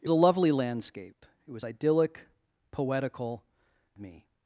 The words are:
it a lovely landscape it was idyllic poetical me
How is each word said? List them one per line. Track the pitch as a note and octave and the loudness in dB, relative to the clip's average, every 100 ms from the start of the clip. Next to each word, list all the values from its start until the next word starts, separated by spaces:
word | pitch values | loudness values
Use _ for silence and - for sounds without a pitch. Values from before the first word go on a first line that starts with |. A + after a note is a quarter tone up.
it | - | 2
a | |
lovely | E3 F3 F#3 E3+ | 4 4 4 2
landscape | C#3 B2 A#2+ G#2+ G#2 F#2 _ - _ - | 2 -2 -6 -10 -16 -18 _ -20 _ -18
it | |
was | A#2 | -12
idyllic | A#2 A2+ D3+ D#3+ D#3+ - - _ _ _ _ | -12 -2 2 4 2 -4 -20 _ _ _ _
poetical | - C3+ C3+ C3 - A#2+ A#2+ _ _ _ _ _ - | -6 -4 -2 -4 -8 -10 -10 _ _ _ _ _ -20
me | G2+ D#2+ _ _ | -18 -18 _ _